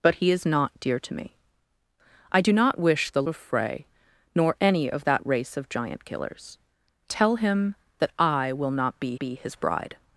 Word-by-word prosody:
But 170 0 +6
he 180 -1 +3
is 180 0 0
not 145 -4 +1
dear 125 -2 -1
to - - -10
me. - - -10 1.0
I 185 - +6
do 210 +3 +4
not 235 +1 +4
wish 165 -3 +3
the 140 - +1
of 165 - -2
Frey, - - -3 0.5
nor 165 -1 +3
any 180 -9 +4
of 145 +1 -5
that 140 -1 +2
race 130 0 -2
of 135 -2 -6
giant 120 -1 -6
killers. - - -10 0.5
Tell 220 +2 +3
him 200 -2 +1 0.2
that 155 - +1
I 140 -6 +3
will 135 0 -2
not 130 -2 -1
be 125 -3 -4
be 130 -3 -6
his 130 - -10
bride." - - -3
155 Hz, 190 wpm, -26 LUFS, 135-185 Hz, 1.0 s, But